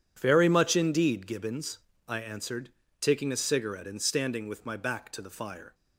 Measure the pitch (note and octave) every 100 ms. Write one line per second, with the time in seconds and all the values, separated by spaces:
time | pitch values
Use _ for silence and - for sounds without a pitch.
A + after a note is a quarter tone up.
0 | _ - B2+ D#3 F3 E3+ D#3+ F3 E3 D3+
1 | E3 G#2+ F#2+ G#2+ A2 B2+ - - _ _
2 | - A2+ A2+ G#2+ - A#2+ B2+ _ _ _
3 | - C#3+ C#3+ B2+ - C#3 A2 F#2+ F2+ G#2
4 | - D3 C3 A#2 G#2+ G#2 A#2 A2 B2+ A2+
5 | - - F#2+ - G#2+ F2 E2+ _ _